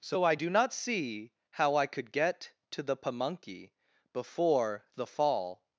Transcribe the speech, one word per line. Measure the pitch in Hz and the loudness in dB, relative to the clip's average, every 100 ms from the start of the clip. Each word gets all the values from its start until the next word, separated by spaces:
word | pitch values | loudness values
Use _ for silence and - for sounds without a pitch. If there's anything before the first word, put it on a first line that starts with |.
So | - 190 | -2 2
I | 170 | 2
do | 156 165 | 2 2
not | 196 247 | 2 2
see | - - 220 131 107 113 _ _ | -2 -4 -2 -2 -8 -12 _ _
how | - 147 147 | 0 2 4
I | 139 | 0
could | - 123 | -4 -4
get | 139 165 - - _ _ | 0 0 0 -14 _ _
to | - | -8
the | 139 135 | -4 -2
Pamunkey | 143 123 135 180 - 90 92 _ _ _ _ | -2 -2 -4 -4 -12 -16 -16 _ _ _ _
before | 123 120 - 170 139 110 104 _ - | -10 -6 0 4 4 2 -4 _ -10
the | 117 | -8
fall. | - 147 117 90 92 _ | 0 0 0 -4 -10 _